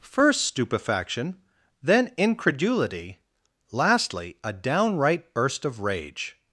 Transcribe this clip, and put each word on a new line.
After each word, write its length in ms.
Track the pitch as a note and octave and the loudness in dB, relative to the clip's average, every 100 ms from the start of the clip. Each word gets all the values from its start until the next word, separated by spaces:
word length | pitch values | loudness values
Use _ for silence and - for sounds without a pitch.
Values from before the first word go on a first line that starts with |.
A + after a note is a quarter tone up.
First 460 | - - C#4+ B3+ | -4 4 4 4
stupefaction, 920 | - - A#2 A2+ - G2 F2 - D3+ F#3 _ _ _ _ | -2 -2 0 0 0 -2 -2 -6 -6 -8 _ _ _ _
then 300 | C3+ A3+ B3+ - | 2 2 2 0
incredulity, 1000 | G#3 A3+ - C#3 F#3+ B3 A2 F2+ F2 F#2+ _ _ _ _ _ | 0 2 0 0 0 0 -2 -4 -12 -18 _ _ _ _ _
lastly 640 | A#2 E3+ A#3 - F2+ F2 - | 0 2 2 0 -6 -10 -8
a 80 | A2 | -8
downright 800 | G2 B2+ E3 A3 F3+ C#3 E3+ _ | -6 -2 0 2 2 2 2 _
burst 320 | A#2 C3 - | -2 -2 -2
of 160 | D3 A2+ | -6 -4
rage. 580 | G2+ F#2 D2 - - - _ | -4 -2 -6 -10 -12 -12 _